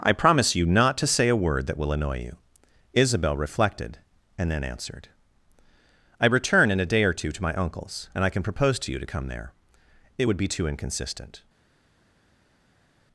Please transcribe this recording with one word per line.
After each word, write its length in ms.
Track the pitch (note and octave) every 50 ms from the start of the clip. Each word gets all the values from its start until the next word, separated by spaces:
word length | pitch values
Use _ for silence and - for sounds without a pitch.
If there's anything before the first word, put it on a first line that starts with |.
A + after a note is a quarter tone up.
| -
"I 100 | G#2 G#2+
promise 420 | - - D#3+ E3+ C#3 - - -
you 100 | F2 E2+
not 320 | E2+ F2+ G#2+ B2 C3 C3
to 80 | - D#3
say 220 | C#3 - - A#2+
a 80 | A#2+ A#2+
word 320 | A2 F2+ E2 C#2+ C2+ C#2
that 100 | D2+ -
will 160 | D2 D2+ D2 D2
annoy 280 | D2+ D2 C#2 C2 B1
you." 160 | A#1+ A#1+ - _ _ _ _ - _ _ _ _ _ _ -
Isabel 440 | A#2+ C3+ B2+ A#2+ F2+ D#2+ D#2 D2
reflected 640 | C#2 D2+ - - - A2 G2 - - - A1+ A1+ - _ _ _ _ _ _ _
and 140 | - F2+ E2
then 140 | D#2+ D2+ C2+
answered: 460 | B1+ A#1+ - - - - A#1+ - _ _ _ _ _ _ _ _ _ _ _ _ _ _ _ _ _ _ _ _ _ _ _
"I 60 | A#2
return 460 | A#2 A#2+ B2+ - - - F#3+ D#3 G#2+
in 80 | F#2+ F#2+
a 80 | F#2
day 160 | E2 A2+ A2 G#2+
or 100 | F#2+ E2+
two 180 | - - D#2
to 100 | D2+ -
my 120 | E2+ E2 E2
uncle's, 560 | F#2 F2+ E2 - F2+ - - - - - - -
and 80 | F#2+
I 60 | F#2+ F#2+
can 140 | - G2+
propose 360 | E2+ A2 F2+ - C#3 C#3 B2 -
to 120 | - -
you 80 | C2 C2
to 60 | C#2
come 240 | - - E2 C2+ C2
there. 240 | B1 A#1 A1 A#1 _ _ _ _ _ _ _ _ _ _ _ _ _ -
It 80 | B2+
would 120 | A2+ G2+
be 120 | E2 G2 F#2
too 180 | - - F2+
inconsistent." 760 | D2+ C#2+ - - C2 - - C2 - - - B1+ - - - _ _ _ _ _ _ _ _ _ _ _ _ _ _ _ _ _ _ _ _ _ _ _ _ _ _ _ _ _ _ _ _ _ _